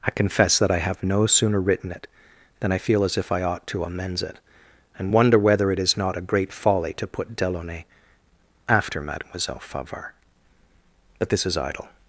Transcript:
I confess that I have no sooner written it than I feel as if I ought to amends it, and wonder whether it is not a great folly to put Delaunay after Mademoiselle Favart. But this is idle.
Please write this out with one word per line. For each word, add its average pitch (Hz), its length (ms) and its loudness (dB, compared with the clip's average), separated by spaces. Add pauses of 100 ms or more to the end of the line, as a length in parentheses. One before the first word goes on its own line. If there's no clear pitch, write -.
I - 60 -4
confess - 480 2
that 98 120 2
I 87 80 0
have 90 240 -4
no 98 240 2
sooner 107 340 2
written 92 300 0
it - 160 -12 (520)
than 98 120 0
I 95 60 2
feel 104 260 2
as 95 140 0
if 95 140 -4
I 92 120 0
ought 87 240 -2
to 90 160 -4
amends 90 400 -4
it, 82 140 -10 (600)
and 98 160 -2
wonder 113 260 6
whether 101 320 4
it 95 100 0
is 92 180 0
not 92 180 -2
a 90 60 -6
great 95 300 0
folly 87 420 0
to - 120 -6
put 107 300 -8
Delaunay 85 480 -4 (840)
after 101 340 2
Mademoiselle - 580 -8
Favart. - 520 -10 (1040)
But 107 120 -2
this 98 160 0
is 87 120 0
idle. 69 300 -6 (220)